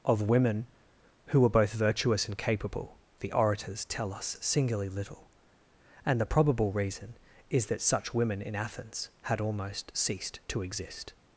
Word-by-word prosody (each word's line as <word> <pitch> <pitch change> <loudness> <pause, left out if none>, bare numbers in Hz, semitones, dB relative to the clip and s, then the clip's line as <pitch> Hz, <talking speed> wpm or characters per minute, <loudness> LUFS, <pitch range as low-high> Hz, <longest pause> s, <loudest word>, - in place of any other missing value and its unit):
Of 115 -4 +3
women 115 0 +3 0.6
who 140 - +5
were 120 - +8
both 110 -2 +4
virtuous 110 0 +2
and 105 - -6
capable 110 0 -3 0.2
the - - -6
orators 105 -1 +1
tell 110 -4 -4
us 110 +5 -4
singularly 115 -9 +1
little, 100 +1 -9 0.7
and 130 -4 +2
the 110 - +2
probable 115 -2 +3
reason 105 +4 -4 0.3
is - - +2
that - - -3
such - - +2
women 115 -4 0
in 105 0 -7
Athens 110 +2 -6
had 115 -3 -1
almost 105 -2 -4
ceased - - -1
to - - -3
exist. 90 - -8
110 Hz, 155 wpm, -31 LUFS, 100-115 Hz, 0.7 s, were